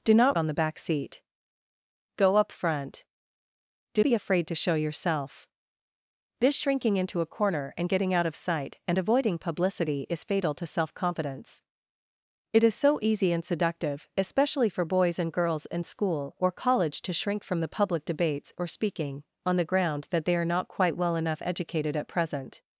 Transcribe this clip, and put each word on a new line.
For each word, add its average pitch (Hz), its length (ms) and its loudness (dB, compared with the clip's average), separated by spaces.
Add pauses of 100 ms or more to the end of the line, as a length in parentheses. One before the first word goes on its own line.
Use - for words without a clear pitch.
Do 220 120 6
not 247 200 4
on 160 140 0
the 151 60 -2
back 156 260 -2
seat. - 440 -4 (920)
Go 196 220 4
up 208 160 2
front. 147 500 -4 (880)
Do 214 120 4
be 247 120 4
afraid 185 340 0
to 170 80 -4
show 165 200 0
yourself. 151 760 -4 (920)
This 277 160 4
shrinking 254 400 0
into 185 240 0
a 165 60 0
corner 170 500 -2
and 175 140 -4
getting 185 240 0
out 175 120 2
of 160 120 -4
sight 156 500 -4
and 165 100 2
avoiding 202 400 2
publicity 160 680 -2
is - 160 -4
fatal 185 300 0
to 170 120 -6
self 160 280 -2
confidence. 156 680 -6 (920)
It 220 100 6
is 226 100 4
so 294 280 2
easy 202 320 2
and 170 100 -2
seductive, 160 720 -2
especially 262 540 2
for 175 160 -2
boys 180 340 2
and 165 140 -2
girls 170 320 -2
in 170 180 -4
school 156 560 -4
or 180 120 2
college, 214 500 0
to 180 100 -6
shrink 202 320 -2
from 170 160 -2
the 160 80 -2
public 185 380 -2
debates 151 500 -2
or 175 100 -4
speaking, 147 580 -4 (220)
on 180 120 2
the 170 80 2
ground 165 460 -2
that 165 120 0
they 175 140 2
are 170 80 0
not 175 240 -2
quite 180 260 0
well 170 220 0
enough 160 240 -2
educated 156 560 -4
at - 100 -4
present. 143 540 -4 (180)